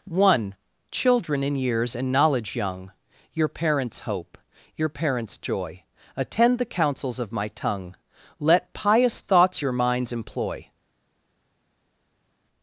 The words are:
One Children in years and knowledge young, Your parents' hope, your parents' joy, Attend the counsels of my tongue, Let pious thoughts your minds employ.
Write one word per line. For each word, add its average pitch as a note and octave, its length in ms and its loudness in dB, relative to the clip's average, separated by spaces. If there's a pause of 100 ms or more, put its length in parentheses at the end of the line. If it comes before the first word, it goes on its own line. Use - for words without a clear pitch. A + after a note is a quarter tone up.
One D#3 500 2 (340)
Children F3 540 0
in C#3+ 120 -2
years A#2+ 400 0
and B2+ 160 -2
knowledge C3 460 2
young, F#2+ 360 -4 (420)
Your D#3 140 0
parents' C#3+ 520 -2
hope, G2 380 -6 (360)
your D#3 140 -2
parents' C3 500 -2
joy, F2+ 460 -4 (320)
Attend A#3 440 2
the - 140 -6
counsels C3+ 460 -2
of A2 140 -4
my G#2+ 160 -2
tongue, F#2+ 480 -4 (420)
Let D#3+ 340 2
pious A3+ 460 2
thoughts F#3 420 4
your C3+ 120 0
minds B2 400 0
employ. G#2+ 580 -4 (1900)